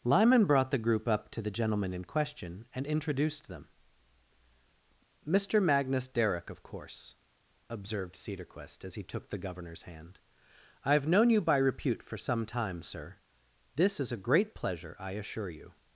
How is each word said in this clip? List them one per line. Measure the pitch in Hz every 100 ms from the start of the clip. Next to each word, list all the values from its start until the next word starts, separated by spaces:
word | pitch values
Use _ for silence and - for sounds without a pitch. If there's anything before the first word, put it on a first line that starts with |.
Lyman | 120 156 226 247
brought | 170 139 131
the | 123
group | 113 110 117
up | 107 -
to | -
the | 104
gentleman | 101 110 104 98
in | 92
question | 90 156 147 - 87 90 113
and | 131 139
introduced | 156 156 131 156 - -
them. | 80 73 _ _ _ _ _ _ _ _ _ _ _ _ _ _ _
"Mister | - 190 - 214
Magnus | 185 139 131 131 123
Derrick, | 120 110 87 -
of | 90
course," | - 95 76 - - - _ _ _ _ _
observed | 113 95 104 92
Cedarquist, | - - 95 90 - 73 -
as | 95
he | 104
took | 95 117 -
the | 101
Governor's | 92 87 85 82
hand. | - 80 82 - _ _ _ - - _
"I've | 131 147 139
known | 180 240
you | 220
by | 165 139
repute | 135 131 139 113
for | - 110
some | - 117 110
time, | 120 104 87
sir. | - 80 82 - _ _ _ _ _
This | - 196 -
is | 131
a | 113
great | 98 156 214
pleasure, | - 104 87 85 -
I | 95
assure | 101 101 - 98
you." | 78 - _ _